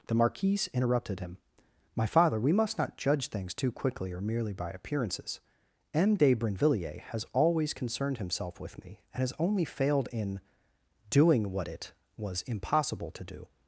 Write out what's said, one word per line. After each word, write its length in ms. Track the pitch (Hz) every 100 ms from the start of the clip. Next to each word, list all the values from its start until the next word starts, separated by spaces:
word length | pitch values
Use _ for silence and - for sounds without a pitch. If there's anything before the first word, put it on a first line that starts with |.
| -
The 80 |
marquise 520 | 117 120 - 196 202 -
interrupted 460 | 127 123 123 - 95
him: 180 | 90 92 _ _ _ _ _
"My 120 | - 117
father, 320 | 160 170 110
we 120 | 123
must 260 | 202 220 -
not 200 | 143 -
judge 300 | 139 147 -
things 260 | 104 92
too 180 | - 127
quickly 400 | - 135 - 95
or 100 | 90
merely 320 | 104 117 110
by 180 | 92 87
appearances. 680 | 87 - 147 107 - - - _ _ _ _ _
M. 220 | 147 202
de 180 | 208 139
Brinvilliers 680 | 120 110 95 151 113 80 - -
has 140 | 110 -
always 400 | 123 160 165 151
concerned 440 | - 120 - 139 135
himself 420 | 90 - 90 -
with 240 | 80 -
me, 200 | - 104 _
and 80 | -
has 140 | 127 -
only 260 | 175 208
failed 420 | 165 - 139 143 120
in 280 | 117 101 98 _ _ _ _ _ _ -
doing 420 | 139 165 131 104
what 160 | 95 82
it 260 | - - _ _ -
was 260 | 104 90
impossible 680 | - 107 - 156 147 90 80
to 120 | -
do. 260 | - - - _